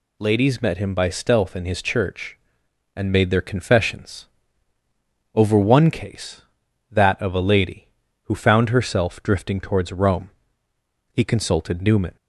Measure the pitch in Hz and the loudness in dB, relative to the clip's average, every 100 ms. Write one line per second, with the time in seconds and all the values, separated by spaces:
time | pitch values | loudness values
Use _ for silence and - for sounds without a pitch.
0 | _ _ 107 113 139 117 110 90 101 92 | _ _ -2 0 0 0 -4 -2 -4 -2
1 | 92 - - 120 92 95 90 90 - 120 | -2 -2 0 0 0 -6 -6 -6 -4 -4
2 | 92 - - - _ _ _ _ _ - | -4 -8 -18 -18 _ _ _ _ _ -8
3 | 98 95 92 92 - 95 - 117 - - | 0 0 2 0 -2 -10 2 2 2 -8
4 | - - - _ _ _ _ _ _ _ | -18 -20 -20 _ _ _ _ _ _ _
5 | _ _ _ 110 104 107 101 135 160 - | _ _ _ 0 4 4 6 6 4 0
6 | 104 - - - _ _ _ _ _ 104 | -14 -14 -18 -20 _ _ _ _ _ 2
7 | 98 95 101 90 92 104 92 - _ _ | 2 2 -4 -2 2 0 0 -8 _ _
8 | _ _ - 107 117 107 117 123 - 101 | _ _ -8 -2 2 4 2 0 -2 -4
9 | 90 - - 95 - 98 - 98 90 90 | -4 -6 -2 -2 -2 -8 -2 -4 -4 0
10 | 98 90 92 _ _ _ _ _ _ _ | 0 0 -6 _ _ _ _ _ _ _
11 | _ - - 113 - 82 - 87 98 110 | _ -4 0 -2 0 -2 -2 -2 0 0
12 | 92 _ | 0 _